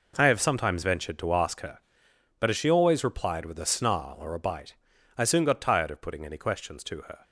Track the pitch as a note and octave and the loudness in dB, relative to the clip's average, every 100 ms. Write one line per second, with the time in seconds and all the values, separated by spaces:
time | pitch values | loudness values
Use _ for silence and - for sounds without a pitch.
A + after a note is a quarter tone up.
0 | _ - C#3+ A2 - C3 G#2+ F2+ F2+ F2+ | _ 4 4 4 2 0 0 0 0 -2
1 | - D#2+ E2 F2 E2 - - - _ _ | -4 -6 0 2 2 -2 -12 -14 _ _
2 | _ _ _ _ A2 G#2+ D3+ E3+ F3 D3+ | _ _ _ _ -2 0 4 6 6 4
3 | B2 - F#2+ E2 D#2+ E2 D#2 - A#2+ F2+ | 0 -2 -4 -4 -6 -6 -2 0 2 0
4 | C#2 C2 D#2 E2 F#2 D#2+ - _ _ _ | -2 -10 -8 -4 -4 -4 -12 _ _ _
5 | _ - A#2 E3 D3+ - - G2 D#2 D2 | _ -2 2 4 2 2 2 2 2 -6
6 | - D#2 D2+ D#2 A2 G2 - D#2 - D#2 | -10 -10 -10 -6 -4 -4 -8 -14 -10 -12
7 | - - _ | -12 -18 _